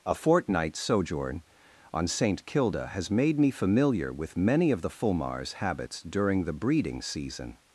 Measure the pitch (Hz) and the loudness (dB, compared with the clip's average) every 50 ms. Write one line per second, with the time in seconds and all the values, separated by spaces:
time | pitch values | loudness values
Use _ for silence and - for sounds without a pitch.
0 | _ 98 87 - - 160 165 180 - - 98 85 80 78 - - - - 120 101 | _ -2 -2 2 4 4 4 4 4 2 0 2 0 0 -4 -6 -2 2 2 2
1 | 87 - 87 71 67 65 65 82 - _ _ - - - - - - - - 78 | 2 0 -2 -4 -4 -4 -6 -8 -10 _ _ -20 -20 -20 -20 -20 -18 -6 -2 -2
2 | 87 85 - - 135 107 90 - - - - 151 131 107 80 71 64 65 - - | -2 0 0 0 2 2 0 -2 -4 -2 0 2 2 2 0 -2 -6 -6 -6 -8
3 | 85 - 101 113 139 160 156 147 147 135 127 - 107 95 101 123 143 143 123 90 | -4 0 2 2 2 2 4 4 2 2 2 2 2 4 4 4 4 4 2 0
4 | 71 65 64 71 80 - - 87 92 110 135 160 180 156 123 85 82 92 - - | -2 -4 -4 -6 -8 -6 -2 0 2 4 4 4 4 4 2 0 -2 -6 -4 -2
5 | 127 107 90 82 67 64 64 65 65 - - - 107 95 80 67 62 - - - | 0 0 2 0 0 -2 -4 -6 -8 -10 -8 -4 -4 -4 -2 -4 -6 -10 -10 -14
6 | - 85 80 98 101 101 95 95 87 80 78 76 92 123 156 156 101 73 64 64 | -12 -6 -2 0 0 2 2 0 0 -2 -4 -2 -2 0 0 0 0 -2 -6 -6
7 | - - - 80 71 67 - - 64 60 62 _ _ _ | -8 -8 -8 -6 -8 -8 -8 -10 -12 -12 -12 _ _ _